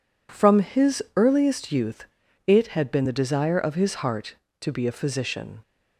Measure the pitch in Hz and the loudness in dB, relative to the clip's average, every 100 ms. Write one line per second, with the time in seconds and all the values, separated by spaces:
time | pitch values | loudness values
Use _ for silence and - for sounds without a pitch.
0 | _ _ _ - 208 202 185 262 277 262 | _ _ _ 4 6 6 2 0 0 0
1 | - - 240 285 285 262 - 143 110 - | -4 2 2 4 0 -2 -4 -4 -4 -8
2 | - _ _ _ - 202 226 165 139 143 | -20 _ _ _ 4 4 4 -4 -2 0
3 | 131 127 131 143 151 175 151 151 190 - | 0 -2 -2 0 0 -2 -2 -2 -2 -2
4 | 131 110 - - _ _ - 131 120 - | -4 -4 -10 -20 _ _ -8 -4 -4 -4
5 | 147 131 120 110 110 107 _ _ _ | -4 -4 -6 -8 -12 -16 _ _ _